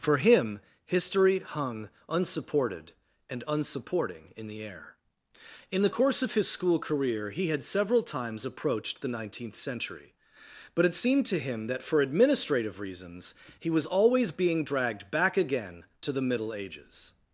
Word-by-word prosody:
For 150 -2 +3
him 115 - +4 0.2
history 190 +1 +3
hung 120 -8 -7 0.2
unsupported 160 -6 -1 0.4
and 125 -2 -8
unsupporting 150 - -3
in 110 -1 -12
the 110 0 -11
air. 100 -6 -14 0.7
In 190 +1 0
the 200 - +3
course 260 +2 +2
of 255 - -3
his 210 -4 +3
school 175 -3 +2
career 125 -10 -3
he 180 - -3
had 150 -2 -2
several 205 +4 +3
times 115 - -5
approached - - -3
the - - -3
nineteenth 115 -1 -6
century, - - -3 0.6
but 170 +1 +4
it 175 - 0
seemed 255 +8 +6
to 190 - +5
him 125 -8 -6
that 130 +1 -5
for 155 -2 +2
administrative 140 - +3
reasons 90 -3 -7 0.2
he 165 - -5
was 160 -2 +2
always 230 +8 +3
being 170 -3 0
dragged 120 -8 -3
back 190 +2 +2
again 110 - -2 0.2
to 145 - -2
the 135 -1 -2
Middle 115 -3 -2
Ages. 100 -2 -11
145 Hz, 155 wpm, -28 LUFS, 110-185 Hz, 0.7 s, seemed